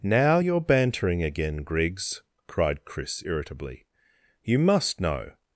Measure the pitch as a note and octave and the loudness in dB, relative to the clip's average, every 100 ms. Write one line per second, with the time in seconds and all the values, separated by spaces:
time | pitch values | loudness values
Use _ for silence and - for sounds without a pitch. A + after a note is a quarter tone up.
0 | G2 A2+ C#3+ E3+ F3 F3 D#3+ C3+ B2+ - | 2 4 4 4 2 0 4 4 4 0
1 | F#2 F2 D#2+ D2 D#2 D2+ D2 D#2+ E2 F#2+ | 0 0 -2 -2 -4 -4 -2 0 0 -2
2 | - - _ _ - - D#2 C#2+ - - | -10 -10 _ _ -10 0 0 0 -8 -10
3 | C2+ - - D#2+ D2 C2+ C#2 B1+ _ _ | -10 -10 -4 -4 -4 -10 -12 -12 _ _
4 | _ _ _ _ - B2+ E3+ G3 - - | _ _ _ _ 0 2 4 2 0 -2
5 | F2 C#2 G#1 _ _ | -2 -2 -8 _ _